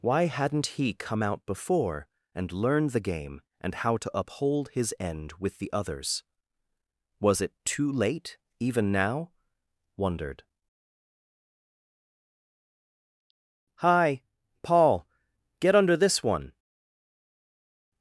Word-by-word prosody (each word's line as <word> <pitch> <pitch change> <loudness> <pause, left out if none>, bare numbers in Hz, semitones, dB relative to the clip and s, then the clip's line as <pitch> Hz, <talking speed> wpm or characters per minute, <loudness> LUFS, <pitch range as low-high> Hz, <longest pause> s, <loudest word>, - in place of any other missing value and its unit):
Why 170 +2 +3
hadn't 145 -1 0
he 135 -3 0
come 110 -1 -4
out 100 -1 -2
before 100 - -2 0.3
and 90 0 -6
learned 135 +11 +2
the 120 -3 0
game 80 -9 -7 0.2
and - - -5
how 115 -1 +1
to 110 - -8
uphold 140 +8 -2
his 120 -4 -2
end 80 -4 -7
with 95 +4 -6
the 100 - -7
others? 85 -9 -3 1.0
Was 100 -3 +4
it - - -3
too 145 0 0
late 135 +5 -2 0.2
even 115 -4 +1
now? 105 - 0 0.6
wondered. 85 -8 -4 3.3
"Hi, 170 -6 +4 0.4
Paul! 165 - +6 0.5
Get 190 +3 +5
under 190 -4 +7
this 195 +1 +4
one!" 75 - -1
115 Hz, 105 wpm, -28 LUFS, 95-150 Hz, 3.3 s, under